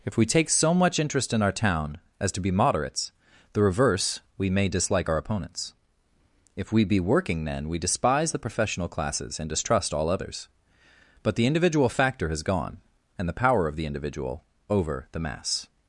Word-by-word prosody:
If - - -8
we 115 - +6
take 160 +6 +3
so 160 +1 +6
much 180 0 +4
interest 140 -5 0
in 115 -3 +2
our 100 - +3
town 80 -8 -1 0.2
as 100 -2 0
to 95 - -5
be 95 +1 -1
Moderates, 90 - +1 0.4
the 105 - +1
reverse, 100 -4 +3
we 95 0 -2
may 100 +1 +2
dislike 90 -2 0
our 80 - +2
opponents. 100 +1 -6 0.8
If - - -8
we 110 0 +5
be 100 0 +2
working 90 - +1
men 70 0 -6
we 85 +1 -3
despise 125 - +2
the - - -3
professional 105 -6 -3
classes - - -5
and 80 0 -7
distrust 80 - +1
all - - -1
others. - - -4 0.7
But - - 0
the 115 - +3
individual 155 -3 +3
factor 130 - +1
has 80 -1 -3
gone - - -3 0.4
and 85 - -4
the 85 - -4
power 125 -9 +3
of 75 - -7
the 80 -1 -4
individual 70 -3 -7 0.3
over 80 -10 -1
the 80 - -7
mass. 75 -2 -3
95 Hz, 185 wpm, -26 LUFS, 80-120 Hz, 0.8 s, we